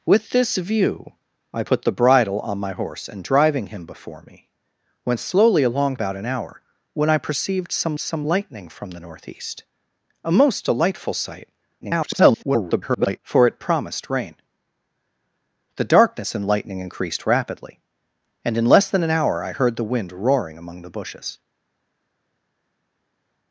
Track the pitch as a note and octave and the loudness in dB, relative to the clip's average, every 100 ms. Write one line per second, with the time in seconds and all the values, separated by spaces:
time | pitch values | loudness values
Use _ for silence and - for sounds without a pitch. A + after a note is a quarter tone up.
0 | - G#3+ - B3 B3 - F3+ A3 D#3+ E2 | 4 2 4 0 2 -2 -2 2 2 0
1 | - _ _ _ _ A#2 A2 B2+ - F#2+ | -12 _ _ _ _ -6 0 2 0 2
2 | B2 C3 G2+ G2+ A2+ G2+ G2 F#2+ F#2 D#2 | 4 6 4 -2 -4 -4 -4 -4 -8 -8
3 | - G2+ - C3+ D#3 C#3+ G2 G#2 E2 - | -12 -12 0 2 2 0 -6 -10 -12 -14
4 | - D#2 E2 E2+ _ _ _ _ _ _ | -14 -16 -18 -20 _ _ _ _ _ _
5 | - A#2+ - F#3 A3+ F#3 B2+ C3 C#3+ B2+ | -4 -4 0 4 4 4 2 2 -2 -2
6 | G2 G2 A2+ C3 E2 - _ _ _ - | -4 -4 -4 -6 -8 -14 _ _ _ -2
7 | D#3 D#3 - D3 - F#3+ F3 - D#3+ D3+ | 0 0 0 -6 -2 -4 -4 -4 -4 -4
8 | - D#3 D3 F#3 G3+ A2+ F2 - G2 F2 | -6 -6 -2 -2 -4 -14 -14 -12 -10 -10
9 | E2+ D#2+ - - - - _ _ _ _ | -12 -14 -14 -12 -12 -14 _ _ _ _
10 | _ _ - F3+ C#4+ - - A#2+ F3 F3+ | _ _ 0 4 4 2 -2 2 0 0
11 | - F#2 - E2+ - _ _ _ G#2 E3+ | -6 -6 -8 -12 -16 _ _ _ -6 -4
12 | D#3 - E3 A2+ C#3 C#3 F2+ G2+ - A2 | -4 4 4 4 0 0 0 -2 0 0
13 | G2+ G2 - C#3 A#2+ - - D#3+ F#2 - | 0 -2 0 4 4 2 -2 -2 -2 -10
14 | - C3 F#2 - _ _ _ _ _ _ | -6 -6 -6 -14 _ _ _ _ _ _
15 | _ _ _ _ _ _ _ - A2 E3+ | _ _ _ _ _ _ _ -6 4 6
16 | A3+ - G2+ G#2+ G2+ G#2 - F#2 F#2 - | 6 0 -6 -4 0 0 0 -8 -8 -6
17 | F2+ - - B2 B2 F#2 - - _ _ | -6 -4 0 0 0 -10 -12 -20 _ _
18 | _ _ _ _ - A2+ A#2 E3 - F#3+ | _ _ _ _ -2 0 6 6 6 0
19 | E3 D#3+ C#3 E2+ F#2 F2 B2 A#2 G#2+ A#2+ | 0 0 0 0 -4 0 0 0 -4 -4
20 | F#2 F2+ A2+ C3+ E2+ D#2+ E2+ F2+ F2 G#2+ | -4 -2 0 0 -2 -10 -12 -12 -10 -8
21 | F#2+ - - - _ _ _ _ _ _ | -10 -12 -14 -14 _ _ _ _ _ _
22 | _ _ _ _ _ _ _ _ _ _ | _ _ _ _ _ _ _ _ _ _
23 | _ _ _ _ _ | _ _ _ _ _